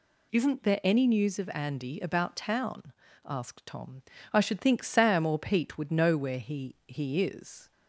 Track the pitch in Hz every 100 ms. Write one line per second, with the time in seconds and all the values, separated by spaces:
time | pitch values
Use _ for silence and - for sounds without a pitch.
0 | _ _ _ 233 277 262 214 202 185 226
1 | 254 220 202 196 180 151 147 135 123 147
2 | 170 175 175 - - 226 247 - 143 -
3 | - _ - 139 120 - - 120 - 131
4 | - - - 214 202 196 269 247 - -
5 | 226 180 160 156 - 196 147 - 147 160
6 | 170 160 135 127 113 147 131 - _ -
7 | 143 151 180 - - - - _